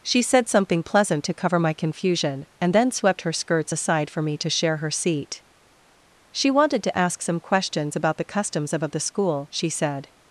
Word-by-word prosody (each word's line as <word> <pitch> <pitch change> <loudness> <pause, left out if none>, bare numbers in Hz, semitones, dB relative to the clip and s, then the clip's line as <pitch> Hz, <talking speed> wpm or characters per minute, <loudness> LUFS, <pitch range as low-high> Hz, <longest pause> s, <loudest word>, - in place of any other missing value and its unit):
She 250 - +3
said 245 0 +4
something 195 -5 +3
pleasant 180 -5 +2
to 180 - -1
cover 175 +1 0
my 160 -2 +2
confusion, 155 -3 -2
and 175 0 +1
then 235 +5 +5
swept 195 -5 +1
her 165 - -3
skirts 160 0 -1
aside 160 -2 0
for 160 - -5
me 155 -1 -3
to 165 +1 -3
share 160 0 +2
her 155 0 -5
seat. 150 -3 -2 0.9
She 275 - +2
wanted 280 -5 +3
to - - -2
ask 180 -3 +1
some 170 -1 -2
questions 165 -5 -1
about 160 -2 0
the 170 - -6
customs 180 -8 -3
of 165 -1 -2
of 155 - -3
the 160 - -4
school, 150 -4 -2
she 170 - -2
said. 145 -3 -3
170 Hz, 205 wpm, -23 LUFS, 155-190 Hz, 0.9 s, then